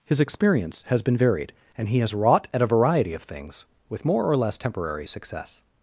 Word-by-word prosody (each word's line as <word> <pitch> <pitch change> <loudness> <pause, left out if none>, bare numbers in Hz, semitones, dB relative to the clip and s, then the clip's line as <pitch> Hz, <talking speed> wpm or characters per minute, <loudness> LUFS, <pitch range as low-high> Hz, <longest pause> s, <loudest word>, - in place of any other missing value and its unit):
His 150 -3 +2
experience 195 +7 +2
has 125 -2 +1
been 125 +1 +1
varied, 120 -12 +1 0.2
and 110 -2 -5
he 125 +3 +2
has 110 -3 +1
wrought 105 +3 +3
at 125 - -1
a 120 - +4
variety 115 - +2
of 80 - -10
things, 70 0 -13 0.2
with - - -10
more - - +1
or 150 - +3
less 110 -5 0
temporary 80 - -6
success. - - -5
120 Hz, 205 wpm, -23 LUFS, 105-130 Hz, 0.2 s, a